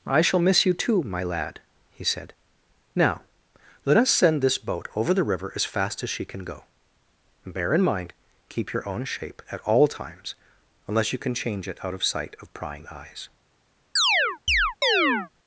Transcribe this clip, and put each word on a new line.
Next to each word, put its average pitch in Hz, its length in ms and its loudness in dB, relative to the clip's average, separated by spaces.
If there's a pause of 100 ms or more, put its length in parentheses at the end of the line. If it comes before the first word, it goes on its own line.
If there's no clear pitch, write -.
"I 139 160 4
shall 175 180 4
miss 180 260 4
you 185 80 4
too, 190 300 2
my 92 200 -2
lad," 82 380 -4 (320)
he - 100 -14
said. 82 300 -4 (640)
"Now, 139 260 2 (640)
let 147 120 6
us 254 120 4
send 160 320 4
this 131 160 2
boat 90 380 -4
over 120 180 2
the 190 100 2
river 95 320 -2
as - 100 -2
fast - 380 -4
as 120 60 -6
she - 160 -6
can 95 180 -10
go. 87 220 -10 (800)
bear 90 280 -2
in 175 80 4
mind 98 320 0 (360)
keep - 240 -4
your 113 140 -4
own 101 180 -4
shape - 360 -8 (100)
at 98 100 -8
all 120 260 6
times - 480 -10 (520)
unless 110 260 0
you 127 60 -6
can 127 140 -2
change 104 340 -4
it - 160 -10
out 92 100 -4
of 92 100 -4
sight - 380 -4
of - 120 -18
prying 73 380 -8
eyes." - 380 -14 (2250)